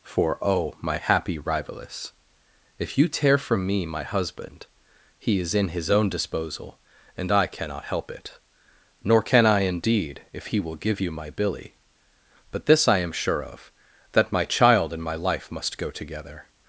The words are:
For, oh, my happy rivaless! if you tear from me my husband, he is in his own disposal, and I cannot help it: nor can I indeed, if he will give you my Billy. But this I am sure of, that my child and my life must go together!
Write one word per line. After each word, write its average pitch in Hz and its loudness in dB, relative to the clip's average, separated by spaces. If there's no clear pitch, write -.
For, 80 0
oh, 90 0
my 80 -2
happy 90 0
rivaless! 76 -6
if - -4
you 156 6
tear 139 2
from 101 0
me 95 0
my 78 -6
husband, - -6
he 101 0
is 87 -2
in 101 2
his 85 -4
own 104 4
disposal, - -6
and 92 -4
I 98 4
cannot 73 -8
help - -4
it: - -14
nor 110 4
can 120 4
I 104 6
indeed, 90 0
if - -12
he 107 0
will 80 -4
give 104 -2
you 87 -2
my 78 -8
Billy. 98 -4
But - -6
this 151 6
I 101 4
am 87 -2
sure 80 -2
of, - -16
that - 4
my 104 2
child 104 4
and 82 -6
my 80 -2
life 82 -2
must - -8
go 78 -6
together! 76 -12